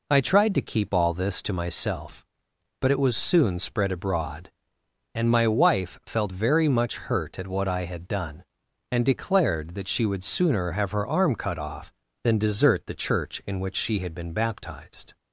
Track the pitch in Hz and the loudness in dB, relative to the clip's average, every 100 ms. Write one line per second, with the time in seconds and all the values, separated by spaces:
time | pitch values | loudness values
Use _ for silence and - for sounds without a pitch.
0 | _ 139 - 196 220 165 - 113 101 92 | _ 2 4 4 4 0 0 -2 2 2
1 | 85 82 95 - - 92 87 - 110 82 | 2 2 0 0 -2 -2 -2 0 -2 -4
2 | 73 - _ _ _ _ _ _ 131 139 | -8 -16 _ _ _ _ _ _ 0 2
3 | 135 120 - 175 113 87 - - 98 90 | 2 2 4 4 4 0 -2 -2 -2 0
4 | 98 87 80 80 92 _ _ _ _ _ | 0 0 -2 -8 -14 _ _ _ _ _
5 | _ 110 117 117 117 110 120 110 90 - | _ -2 2 4 4 4 2 2 -4 -10
6 | - 117 104 92 113 160 156 120 117 - | -6 -4 -2 0 2 2 2 2 0 -6
7 | - 107 78 - 95 95 95 92 85 87 | -2 -2 -2 -8 -4 -2 -2 -2 -4 -8
8 | 85 101 80 76 - _ _ _ _ 123 | -4 -4 -4 -8 -18 _ _ _ _ 0
9 | 120 127 - 196 123 80 78 90 92 - | 0 0 2 2 2 0 -4 -8 -4 0
10 | 110 98 - - 180 107 87 90 98 104 | 0 0 -2 2 2 2 0 -2 0 -2
11 | 101 160 180 123 101 85 76 76 - _ | 0 0 0 0 -2 -4 -6 -8 -14 _
12 | _ _ 120 110 107 104 135 92 - 80 | _ _ 0 2 2 4 4 4 -2 -6
13 | - 104 78 - - 95 95 - - 104 | 0 0 -2 -8 -6 -4 -2 -2 -2 -2
14 | 90 82 85 82 113 110 82 76 - - | -2 -6 -6 -2 -2 -4 -12 -12 -14 -14
15 | - - _ | -14 -18 _